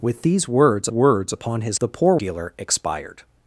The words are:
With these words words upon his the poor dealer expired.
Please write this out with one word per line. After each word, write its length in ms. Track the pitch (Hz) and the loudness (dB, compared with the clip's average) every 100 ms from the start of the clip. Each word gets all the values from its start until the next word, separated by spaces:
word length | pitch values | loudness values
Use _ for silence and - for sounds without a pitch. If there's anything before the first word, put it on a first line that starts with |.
With 220 | 117 - | -2 0
these 240 | 165 190 143 | 0 0 2
words 400 | 123 147 104 113 | 4 4 4 -2
words 420 | 113 139 104 92 | 2 4 4 -2
upon 300 | - 123 113 | -6 -6 -4
his 180 | 113 101 | -4 -4
the 80 | 117 | -4
poor 280 | - 170 | 0 2
dealer 380 | 175 98 85 87 - | 2 -2 -6 -10 -10
expired. 680 | 101 - 82 76 - - _ _ | -6 -4 -4 -6 -10 -20 _ _